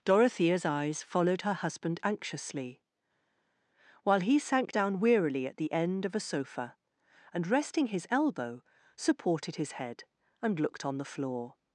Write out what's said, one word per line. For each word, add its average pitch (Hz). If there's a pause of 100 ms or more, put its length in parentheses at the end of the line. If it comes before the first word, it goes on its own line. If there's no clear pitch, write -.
Dorothea's 190
eyes 151
followed 180
her 208
husband 170
anxiously, 143 (1200)
while 196
he 262
sank 262
down 196
wearily 170
at -
the 156
end 180
of 185
a 214
sofa, 135 (560)
and 170
resting 277
his 196
elbow 160 (340)
supported -
his -
head 120 (380)
and 214
looked -
on 135
the 139
floor. 127 (200)